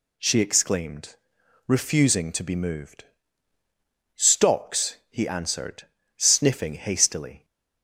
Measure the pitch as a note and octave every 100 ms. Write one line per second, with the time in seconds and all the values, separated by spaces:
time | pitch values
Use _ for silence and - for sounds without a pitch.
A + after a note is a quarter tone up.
0 | _ _ - A#2 G2+ - - F#2 D#2+ D2+
1 | - - _ _ _ _ - B2+ - D#3
2 | C#3 G2 E2 - F#2 F2 F2 D#2 D2 -
3 | _ _ _ _ _ _ _ _ _ _
4 | _ - - - G3 A2 - - - -
5 | _ - F#2 F2+ E2+ - B1+ - - _
6 | _ _ - - C#3+ - D#2+ D2 - F#2
7 | - E2 C2+ C#2 _ _ _ _